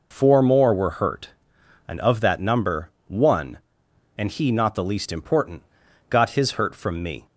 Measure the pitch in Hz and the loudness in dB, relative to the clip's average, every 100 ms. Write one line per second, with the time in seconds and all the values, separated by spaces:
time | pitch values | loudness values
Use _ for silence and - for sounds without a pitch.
0 | _ - 135 139 131 131 127 95 92 - | _ 2 4 6 6 6 4 2 -2 -2
1 | 98 - - _ _ _ _ _ - - | -4 -4 -16 _ _ _ _ _ -12 -2
2 | 113 113 107 87 95 120 95 80 82 _ | 0 2 0 0 -2 -2 -2 -4 -8 _
3 | _ 95 151 95 67 - _ _ _ _ | _ 0 2 0 -4 -16 _ _ _ _
4 | _ - 104 - 143 113 110 - 92 101 | _ -8 -6 -2 -2 0 -2 -2 -4 -6
5 | - 82 - 160 107 82 _ _ _ _ | -6 -10 -2 -2 -2 -12 _ _ _ _
6 | _ 120 117 - 135 - 104 - 104 85 | _ 0 2 0 -2 -2 -6 -4 -8 -6
7 | 87 67 - | -8 -10 -14